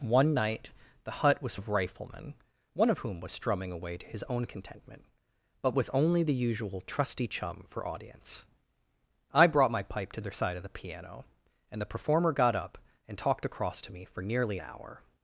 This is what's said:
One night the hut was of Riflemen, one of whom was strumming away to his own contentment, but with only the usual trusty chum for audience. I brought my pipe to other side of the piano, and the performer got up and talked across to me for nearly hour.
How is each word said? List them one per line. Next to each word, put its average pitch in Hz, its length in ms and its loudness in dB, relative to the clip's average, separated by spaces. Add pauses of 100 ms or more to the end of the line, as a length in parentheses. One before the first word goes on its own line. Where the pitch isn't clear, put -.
One 131 320 4
night 110 380 0 (320)
the 110 80 -8
hut - 320 4
was 127 120 -2
of 107 140 -6
Riflemen, - 680 -2 (380)
one 226 180 4
of 180 80 0
whom 92 220 -4
was 90 100 -8
strumming 92 400 -2
away 87 280 -4
to - 80 -12
his - 180 -8
own 123 200 -2
contentment, - 640 -12 (560)
but 127 120 0
with 131 180 2
only 165 320 4
the 151 100 2
usual 113 460 0
trusty - 480 -2
chum - 400 -6
for - 180 -6
audience. - 580 -10 (880)
I 156 140 10
brought 139 240 6
my 104 140 0
pipe 98 280 -4
to 113 80 -6
other 104 140 -6
side 90 240 0
of 90 80 -8
the - 120 -12
piano, 87 480 -12 (460)
and 107 100 -6
the 104 60 -2
performer 160 460 2
got 120 240 4
up 87 220 -6 (280)
and 113 100 -8
talked - 300 0
across - 380 -4
to 107 100 -12
me 92 120 -12
for - 180 -8
nearly 110 380 0
hour. - 440 -14 (200)